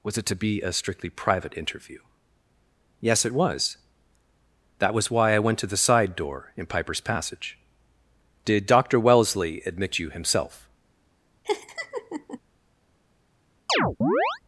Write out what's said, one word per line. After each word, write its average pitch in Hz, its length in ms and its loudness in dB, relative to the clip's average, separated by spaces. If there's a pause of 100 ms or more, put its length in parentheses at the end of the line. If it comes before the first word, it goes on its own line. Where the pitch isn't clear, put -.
"Was 104 140 -4
it 107 100 -4
to 101 80 -2
be 104 260 -2
a 92 120 -4
strictly - 380 -6
private - 440 0
interview?" 76 440 -10 (1000)
"Yes, 113 240 2
it 117 100 -2
was. 131 440 -2 (1000)
That 101 160 2
was 107 160 0
why 110 240 4
I 107 100 2
went 113 140 2
to - 80 -6
the 98 100 -4
side 104 380 2
door 71 420 -8
in - 80 -10
Piper's - 360 -6
Passage." - 580 -8 (840)
"Did 104 200 0
Doctor 123 340 6
Wellesley 107 600 4
admit 92 380 -4
you 82 100 -6
himself?" - 580 -4 (3750)